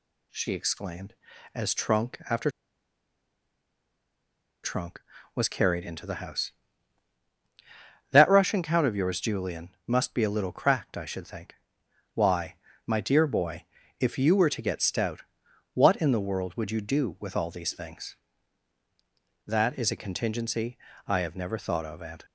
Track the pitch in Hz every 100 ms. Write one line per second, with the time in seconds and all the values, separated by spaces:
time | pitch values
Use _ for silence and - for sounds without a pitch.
0 | _ _ _ - - 90 - - 98 87
1 | 101 _ - - - - 107 - - 107
2 | 117 - - 117 151 - _ _ _ _
3 | _ _ _ _ _ _ _ _ _ _
4 | _ _ _ _ _ _ - 98 87 -
5 | _ - - - 117 - 98 87 87 82
6 | 92 90 87 - - _ _ _ _ _
7 | _ _ _ _ _ - - - - _
8 | _ 135 151 196 185 - - 170 139 101
9 | 92 90 - 101 92 82 85 _ - 123
10 | - - 107 107 95 - 139 131 - 90
11 | 80 - 87 85 82 _ _ _ _ _
12 | _ - 101 90 82 - _ - - 110
13 | 104 143 156 110 85 80 _ _ _ _
14 | 123 - 139 196 160 - 113 78 - -
15 | 95 78 - _ _ _ _ - 143 -
16 | 151 117 98 95 92 117 104 110 104 143
17 | 117 - 101 101 85 87 85 - 82 82
18 | - - _ _ _ _ _ _ _ _
19 | _ _ _ _ - 107 113 139 113 -
20 | - 92 113 110 117 117 113 - - -
21 | - 95 87 90 90 107 - 85 80 82
22 | 82 80 -